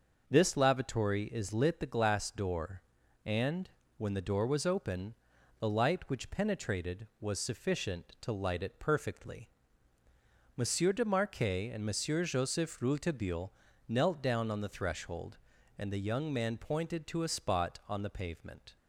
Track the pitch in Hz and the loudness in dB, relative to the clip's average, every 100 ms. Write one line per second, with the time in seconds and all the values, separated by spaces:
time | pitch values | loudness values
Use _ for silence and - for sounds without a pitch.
0 | _ _ _ 135 185 - 135 131 127 120 | _ _ _ 6 6 6 4 4 0 0
1 | 104 101 110 120 95 107 151 - 143 117 | 2 2 -2 -4 -2 2 2 2 -4 2
2 | 110 104 - - 95 85 80 95 _ _ | 4 4 -2 -4 -2 -2 -4 -10 _ _
3 | _ _ - 107 131 175 185 _ _ - | _ _ -2 0 0 -2 -8 _ _ -4
4 | 107 98 92 98 117 147 180 190 - 90 | -2 0 0 0 2 2 0 0 -2 -4
5 | 98 - _ _ - _ 110 107 127 185 | -4 -10 _ _ -20 _ 0 4 2 2
6 | - 135 - - 214 190 - 95 87 90 | -4 -6 -4 -2 0 0 -2 -2 -2 -6
7 | 113 _ 104 98 - 117 - 180 - 87 | -10 _ -4 -2 -4 -4 -2 -2 -2 -4
8 | - - - 101 95 87 92 - - 151 | -8 -10 -6 -2 0 0 -4 -4 0 0
9 | - - - - 117 _ _ _ _ _ | 0 -8 -12 -14 -16 _ _ _ _ _
10 | _ _ _ _ _ - 120 - 175 202 | _ _ _ _ _ -2 0 4 2 4
11 | 220 190 202 - 110 92 113 113 107 104 | 2 2 0 0 2 2 -2 -2 -2 -2
12 | - 156 175 127 131 - 165 - 123 147 | 0 0 2 0 0 0 -2 -2 0 0
13 | 180 135 98 85 90 - - - - 117 | -2 -2 -2 -2 -4 -12 -20 -20 -2 2
14 | 170 151 135 117 113 104 104 - 92 82 | 2 2 0 0 0 -2 -4 -2 -2 -2
15 | - 85 90 - - - - - 101 98 | -6 -8 -8 -14 -20 -20 -20 -8 -4 -2
16 | 98 120 156 131 113 113 - 151 165 165 | -2 -2 -2 -2 -2 -4 -4 -4 -2 -6
17 | 151 165 160 - - 92 87 - - 101 | -4 -4 -2 -2 2 2 2 -4 -6 -4
18 | 101 - 87 80 - - - - | -4 -4 -6 -6 -12 -16 -18 -20